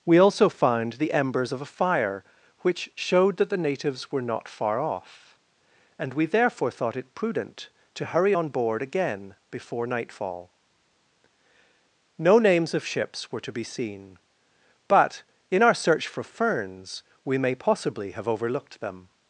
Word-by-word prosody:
We 170 -1 +8
also 195 +2 +7
found 115 -6 +1
the 155 +6 -2
embers 130 -3 0
of 130 - -5
a 145 - -11
fire, 175 - 0 0.4
which 180 -1 -1
showed 185 +1 +3
that 205 -1 +2
the 200 - -1
natives 145 -4 -3
were 140 - -2
not 115 -2 -5
far 105 0 -2
off, - - -7 0.6
and 130 - -5
we 155 +3 +1
therefore 225 +8 +2
thought 115 0 -4
it 130 0 -10
prudent 220 +1 -5 0.3
to - - -6
hurry 185 +5 +3
on 170 -5 +2
board 115 -4 -2
again 135 - -3 0.2
before 120 -1 -6
nightfall. 95 -7 -6 1.7
No 180 +7 +8
names 175 -8 +4
of - - -2
ships - - -5
were - - -6
to - - -10
be 115 - -6
seen; 100 -6 -9 0.7
but, - - +5 0.3
in 185 +5 +5
our 235 -2 +8
search 165 -4 +2
for - - -7
ferns, 95 - -4 0.2
we 135 -1 0
may 130 -1 +1
possibly 130 - -2
have 95 - -10
overlooked 115 +4 -3
them. 90 -1 -9
135 Hz, 155 wpm, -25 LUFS, 115-180 Hz, 1.7 s, We